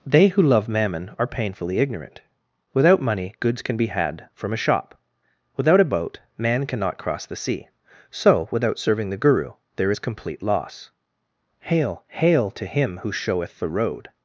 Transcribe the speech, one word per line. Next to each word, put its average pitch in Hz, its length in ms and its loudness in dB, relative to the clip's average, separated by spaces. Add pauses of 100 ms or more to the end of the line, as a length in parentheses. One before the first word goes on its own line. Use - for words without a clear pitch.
They 160 240 6
who 196 120 2
love 120 260 4
mammon 101 520 -2
are 123 80 0
painfully 92 500 -4
ignorant. 117 440 -4 (520)
Without 165 280 4
money 101 380 -4
goods 120 220 0
can 117 160 -4
be 113 100 2
had 82 460 -4
from 104 180 -6
a 113 60 -4
shop; - 380 0 (640)
Without 156 220 4
a 190 60 6
boat 87 340 -4 (180)
man 117 280 0
cannot 104 320 -4
cross - 280 -6
the - 100 -10
sea; - 320 -6 (420)
So, 107 400 2
without 117 280 0
serving 107 320 0
the 98 80 -4
Guru, 104 360 2 (220)
there 98 160 0
is 104 80 0
complete - 440 -8
loss. - 500 -4 (720)
Hail, 139 460 -2
hail 147 440 2
to - 140 -8
him 107 360 -2
who 104 100 -4
showeth 90 480 -4
the 90 80 -4
road 82 420 -4 (160)